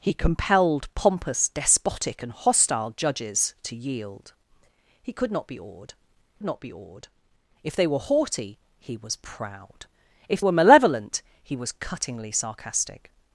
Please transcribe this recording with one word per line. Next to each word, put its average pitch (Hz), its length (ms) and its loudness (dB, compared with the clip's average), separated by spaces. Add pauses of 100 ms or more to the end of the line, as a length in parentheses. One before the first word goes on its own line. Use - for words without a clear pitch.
He 170 140 0
compelled 170 800 2
pompous, 180 520 0
despotic, - 760 -2
and 120 100 -10
hostile 117 640 2
judges 117 580 -2 (100)
to - 120 -10
yield. 117 580 -8 (680)
He 247 100 -10
could 247 180 -4
not 185 160 -4
be 120 140 -12
awed 95 340 -16 (480)
not 185 160 -6
be 120 140 -14
awed. 90 340 -18 (540)
If 156 140 -6
they 185 100 2
were 143 140 0
haughty, - 580 -2 (220)
he 117 180 -10
was 107 200 -10
proud. - 680 -14 (420)
If - 140 -2
were 196 120 2
malevolent, 170 680 6 (200)
he 139 140 -6
was 120 160 -8
cuttingly 113 580 -10
sarcastic. - 800 -6 (240)